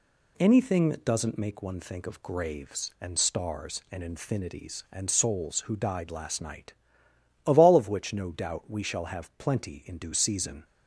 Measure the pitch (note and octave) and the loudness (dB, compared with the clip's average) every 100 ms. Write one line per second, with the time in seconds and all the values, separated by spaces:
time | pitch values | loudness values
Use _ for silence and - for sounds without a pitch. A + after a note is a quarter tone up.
0 | _ _ _ _ F#3+ B3+ A#3+ F#3 D#3+ - | _ _ _ _ 8 8 6 2 2 0
1 | - A2+ A2+ A2 G#2 - F#2+ F#2 - F2+ | 0 0 0 -2 -6 -6 -8 -8 -10 -10
2 | - G2 - F2+ E2 D2+ C#2 - - _ | -10 -12 -8 -6 -4 -6 -10 -10 -10 _
3 | F2 E2+ - G#2+ F2 D2+ D#2+ - _ F#2 | -8 -2 0 0 -4 -6 -10 -12 _ -10
4 | E2+ E2+ - G#2+ F2 - - - - F#2+ | -8 -10 -4 -4 -4 -10 -12 -14 -12 -8
5 | F#2+ - A#2 G2 D#2 - - G#2+ A2 F#2 | -2 0 2 0 -4 -6 -4 -2 -2 -4
6 | E2 D#2+ D#2 - D#2+ C#2+ - _ _ _ | -8 -10 -8 -8 -8 -12 -18 _ _ _
7 | _ _ _ _ - C#3+ E3+ E3+ G2+ G2+ | _ _ _ _ 4 10 10 10 4 -4
8 | - G2+ F#2 E2 F2+ E2 - G#2+ G2 F#2 | -4 -6 -6 -6 -6 -6 -6 -6 -4 -6
9 | F2+ F#2 D#2+ _ - C3 - C#2+ - F2 | -6 -8 -10 _ -2 -2 -4 -14 -14 -12
10 | E2+ D2+ - G2 D#2+ D2+ - _ | -6 -2 -2 -2 -6 -10 -20 _